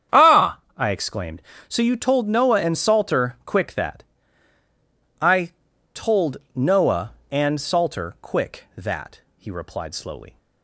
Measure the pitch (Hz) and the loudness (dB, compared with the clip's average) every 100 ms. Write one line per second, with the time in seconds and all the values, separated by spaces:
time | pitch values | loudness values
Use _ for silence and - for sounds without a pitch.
0 | _ 262 320 247 87 - _ - 113 98 | _ 6 8 6 4 -4 _ -4 -4 -2
1 | - 107 85 78 - - - - 233 240 | -6 -8 -8 -10 -18 -20 -8 -2 0 0
2 | - 262 208 220 254 214 165 165 - 214 | 0 0 2 0 2 2 0 0 2 2
3 | 202 135 123 - - 196 170 - 80 - | 2 0 0 -6 -2 -2 -2 -4 -6 -8
4 | - _ _ _ _ _ _ _ _ _ | -20 _ _ _ _ _ _ _ _ _
5 | _ _ 160 185 170 _ _ _ _ - | _ _ 2 2 -2 _ _ _ _ -8
6 | - 208 160 127 _ 131 139 196 147 87 | 0 0 0 -4 _ -2 2 2 2 0
7 | 101 - _ 139 147 147 - 170 170 - | -4 -14 _ -2 -2 -2 -2 0 0 -4
8 | 85 - - 175 107 - _ - 92 82 | -10 -12 -6 -4 -4 -10 _ -10 -8 -8
9 | - - _ _ - 87 85 95 80 - | -10 -20 _ _ -12 -10 -8 -10 -10 -10
10 | 90 69 50 _ _ _ | -12 -12 -16 _ _ _